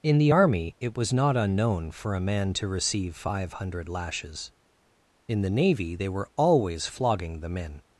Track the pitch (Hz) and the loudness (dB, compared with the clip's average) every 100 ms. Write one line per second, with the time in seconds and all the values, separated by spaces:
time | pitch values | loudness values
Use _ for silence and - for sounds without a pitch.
0 | 156 147 147 165 190 92 82 - 120 - | 4 6 6 6 6 4 -2 -6 -6 -2
1 | 113 123 143 123 101 98 113 90 80 - | 0 2 4 2 2 2 2 0 -4 -6
2 | 107 95 92 101 95 92 101 95 - 104 | -4 -2 0 0 0 -2 -2 -2 -2 -2
3 | 90 82 - 98 90 - 95 90 82 90 | -4 -4 -4 -4 -6 -6 -8 -6 -6 -6
4 | 87 - 78 78 - _ _ _ _ _ | -6 -8 -10 -14 -14 _ _ _ _ _
5 | _ _ - 107 95 107 190 151 82 87 | _ _ -4 -2 0 2 2 2 -2 -4
6 | 98 95 98 - 160 156 95 82 - - | -4 -4 -6 0 4 4 2 -4 -8 -2
7 | 127 104 85 80 82 90 82 73 _ | 0 0 -4 -8 -6 -6 -6 -12 _